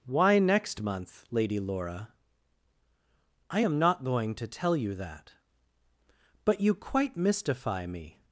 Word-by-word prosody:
"Why 185 +10 +6
next 200 - +2
month, 95 -4 -7
Lady 110 -3 0
Laura?" 95 +1 -6 1.4
"I 200 +6 0
am 165 -10 +2
not 170 -3 +3
going 120 -4 -1
to 115 -1 -7
tell 175 -1 0
you 105 -9 -3
that." 85 -6 -12 1.1
"But 210 -2 +3
you 210 +1 +4
quite 270 +3 -1
mystify 140 - -1
me." 85 -3 -12
125 Hz, 130 wpm, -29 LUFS, -, 1.4 s, Why